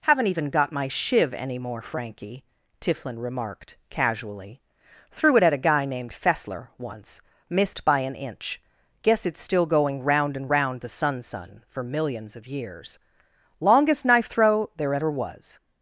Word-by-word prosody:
"Haven't 290 -6 +5
even 165 -7 -1
got 145 +1 +2
my 140 -3 -3
shiv 145 - +3
anymore, 125 -3 -7
Frankie," 120 +1 -10 0.4
Tiflin 130 -8 -3
remarked, 120 -5 -7
casually. 105 0 -3 0.5
"Threw 305 -5 +4
it 230 - +7
at 165 - +6
a 140 -2 -3
guy 150 -3 +4
named 125 -4 -7
Fessler, - - -1
once. - - -6 0.3
Missed 195 +2 +1
by 140 - +4
an 130 +1 -5
inch. 135 -6 -6 0.4
Guess 220 -2 +4
it's 170 - -2
still 180 -3 +3
going 145 -4 +1
round 145 -1 +2
and 135 0 -9
round 135 -4 +1
the 120 -2 -1
sun 140 -5 0
sun, 100 +2 -6
for 130 - -7
millions 125 -5 -4
of 115 0 -16
years. 135 -3 -7 0.6
Longest 275 - +5
knife 240 -2 +6
throw 215 -1 +3
there 145 -3 -2
ever 155 +3 0
was." 135 -5 -4
140 Hz, 160 wpm, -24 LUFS, 125-165 Hz, 0.6 s, it